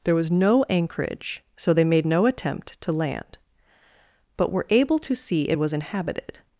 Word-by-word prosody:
There 170 - +2
was 165 0 0
no 200 +9 +5
anchorage, 175 -7 -3
so 170 - +2
they 165 0 +5
made 160 0 +3
no 165 +7 +3
attempt 255 - -3
to 170 - -2
land, 160 -2 -5 1.0
but - - 0
were 185 - -2
able 275 +8 +4
to 265 -4 -3
see 175 - -1
it 160 - +1
was 155 0 -1
inhabited. 180 - -6
170 Hz, 175 wpm, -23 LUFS, 160-225 Hz, 1.0 s, no